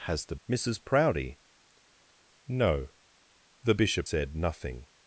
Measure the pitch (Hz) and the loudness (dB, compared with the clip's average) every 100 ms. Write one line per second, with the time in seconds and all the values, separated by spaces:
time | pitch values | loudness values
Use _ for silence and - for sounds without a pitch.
0 | - 80 - 69 - 123 - 113 - 135 | -2 -4 -4 -8 -4 -2 -2 -6 2 4
1 | 156 82 65 - _ _ _ _ _ _ | 4 0 -4 -10 _ _ _ _ _ _
2 | _ _ _ _ - 127 107 71 64 _ | _ _ _ _ -6 2 4 2 -2 _
3 | _ _ _ _ _ _ 120 104 107 - | _ _ _ _ _ _ 0 4 2 0
4 | 85 82 71 80 85 - 69 60 62 _ | -2 -2 -2 -2 -2 -2 -10 -10 -16 _